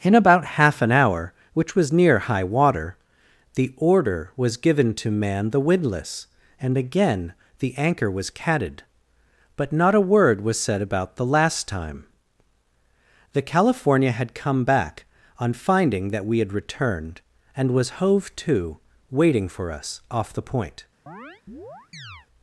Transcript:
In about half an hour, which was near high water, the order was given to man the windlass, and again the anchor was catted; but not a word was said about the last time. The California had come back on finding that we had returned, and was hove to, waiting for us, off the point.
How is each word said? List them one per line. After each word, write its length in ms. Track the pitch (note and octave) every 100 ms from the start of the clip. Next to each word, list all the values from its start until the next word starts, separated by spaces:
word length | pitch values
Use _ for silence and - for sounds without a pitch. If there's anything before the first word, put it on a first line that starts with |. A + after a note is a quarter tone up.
In 120 | F3+
about 420 | A#3 G3 F3+ C#3+ -
half 240 | D3+ -
an 100 | A2+
hour, 400 | C3 B2+ E2+ E2+ _ _
which 220 | D#3+ E3
was 160 | G3 D3
near 280 | E3 F3 A2
high 240 | - G2+
water, 540 | F#2 A#2 C#3+ F2+ E2 - _ _ _ _ _
the 180 | - C3 -
order 540 | D#3+ F#3+ B2 E2+ E2
was 220 | - B2 A#2
given 380 | E3 D3 A#2+
to 160 | G#2 A2+
man 400 | G#2 G#2 G2 G#2+
the 80 | C#3
windlass, 680 | C#3+ F#3 C#3+ E2+ - - - _ _ _
and 160 | C3
again 580 | C3 B2+ F3+ G3 G2 E2+ - _ _
the 160 | C3 C3
anchor 320 | D#3 F3 G#2
was 220 | F#2+ F#2
catted; 500 | - - D#3 F2 C#2+ _ _ _ _ _ _ _ -
but 140 | C#3+
not 220 | D3+ F3
a 80 | G#3
word 400 | F#3 G#3 D#3+ G2
was 180 | G#2+ A2+
said 220 | - G2+
about 360 | G2+ G2 F#2 -
the 80 |
last 420 | B2 D3+ D#3+ - -
time. 380 | G2 D#2 C#2 - _ _ _ _ _ _ _ _ _ _ _ _
The 100 | C#3+
California 680 | C3 D#3+ A3+ B3 C#3+ C3+ C3
had 220 | A2+ A#2
come 300 | - D3 C3+
back 420 | B2 C3+ D#2 - _ _ _ -
on 160 | A#2+
finding 560 | A#2+ - F#3+ E3 G2 G2
that 160 | G#2+
we 140 | G2+ A2+
had 140 | G2+
returned, 680 | G2+ - - C3 E2+ D#2+ E2+ _ _ _
and 140 | - C3
was 320 | B2+ B2 -
hove 340 | F#3+ G3+ - -
to, 400 | - A#2 E2+ D2+ _ _ _
waiting 380 | C3+ E3 A#2+ F#2+
for 200 | - F2
us, 300 | D#2 - - _
off 220 | A#2 G#2+
the 100 | -
point. 440 | - B2+ F2+ - - _ - F#3 C#4 G4 - C4 A4 F#5+ B5+ - C6+ C6+ A5 _